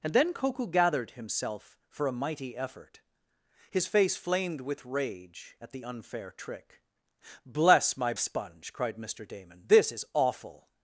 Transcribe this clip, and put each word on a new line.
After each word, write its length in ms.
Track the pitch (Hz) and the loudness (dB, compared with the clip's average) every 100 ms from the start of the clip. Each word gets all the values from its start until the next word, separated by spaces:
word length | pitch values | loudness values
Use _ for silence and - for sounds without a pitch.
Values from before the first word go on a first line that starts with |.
And 100 | 156 | 2
then 200 | 196 339 | 2 2
Koku 340 | 339 269 262 220 | 0 -2 -2 0
gathered 440 | 170 175 147 113 | 4 4 2 -4
himself 640 | - 110 - 120 107 - _ _ | -10 -6 -4 -4 -6 -12 _ _
for 180 | - 143 | -2 -2
a 60 | |
mighty 440 | 123 143 151 131 113 | 0 -4 -4 -8 -6
effort. 440 | 131 - 78 - _ _ _ _ _ _ _ | -8 -8 -20 -20 _ _ _ _ _ _ _
His 180 | 185 185 | -2 2
face 300 | 208 190 - | 4 4 2
flamed 440 | - 185 180 156 | -2 0 0 -4
with 240 | 131 139 | -4 -6
rage 720 | 127 135 131 92 90 87 - - | -4 -2 -2 -4 -14 -18 -20 -18
at 100 | - | -12
the 140 | 131 | -10
unfair 480 | 120 120 - 117 98 | -8 -10 -8 -8 -8
trick. 500 | - - 104 _ - _ _ _ _ - - 131 | -12 -10 -10 _ -20 _ _ _ _ -20 -20 -10
"Bless 520 | 120 170 165 - - | 2 8 8 6 -2
my 160 | 123 113 | -2 -2
sponge!" 540 | - 123 98 82 80 | -4 -4 -6 -12 -14
cried 260 | - 120 110 | -4 -4 -4
Mister 260 | 113 - | -10 -12
Damon. 380 | 104 104 90 87 104 | -12 -12 -14 -20 6
"This 240 | 214 - | 6 6
is 120 | 117 - | -6 -4
awful!" 580 | 151 127 - 98 71 _ _ | 0 0 0 -14 -16 _ _